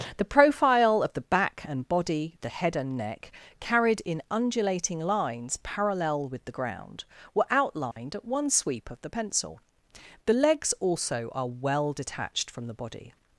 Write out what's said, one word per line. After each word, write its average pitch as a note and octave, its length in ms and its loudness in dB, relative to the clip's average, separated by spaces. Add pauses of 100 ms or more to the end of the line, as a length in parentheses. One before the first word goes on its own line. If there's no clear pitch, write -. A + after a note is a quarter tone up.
(180)
The G3+ 80 2
profile B3 760 6
of - 100 -2
the - 80 -4
back - 460 0
and C3 220 -6
body, E3 520 0
the A#2 80 -8
head E3 300 -2
and C3 220 -4
neck, G#2+ 320 -8 (300)
carried A#3 420 2
in D#3+ 180 -4 (100)
undulating G3+ 720 0
lines D3 640 -2
parallel E3 680 -2
with B2+ 160 -8
the B2+ 80 -8
ground, G2 520 -8 (280)
were - 160 2
outlined D3 640 -2
at G#3 120 -10
one C#4 240 -2
sweep - 400 0
of B2 100 -12
the D3+ 80 -12
pencil. G3+ 500 -4 (680)
The A3 80 6
legs D4 480 2
also C#3+ 520 -2
are B2+ 140 -2
well C#3 460 0
detached - 580 -6
from A#2+ 160 -10
the A#2 60 -8
body. - 400 -12 (260)